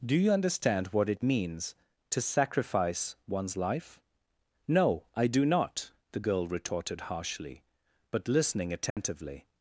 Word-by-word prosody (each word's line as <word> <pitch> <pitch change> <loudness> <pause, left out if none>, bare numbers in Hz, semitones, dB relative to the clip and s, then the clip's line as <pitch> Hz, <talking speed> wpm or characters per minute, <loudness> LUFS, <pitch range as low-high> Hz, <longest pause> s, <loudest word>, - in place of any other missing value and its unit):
Do 130 +4 +2
you 195 +6 +5
understand 180 - +2
what 105 +1 +2
it 105 +2 -2
means, 95 -11 0 0.4
to - - +2
sacrifice 85 -1 +1
one's 95 -1 -3
life?« 90 -1 -3 0.6
»No, 175 +4 +3
I 115 +1 +3
do 135 +4 +4
not,« 175 +4 +1 0.2
the - - -4
girl 95 -5 0
retorted 85 -2 -4
harshly, - - -6 0.5
but - - -3
listening 150 - +2
attentively. 70 -4 -5
105 Hz, 130 wpm, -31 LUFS, 90-150 Hz, 0.6 s, you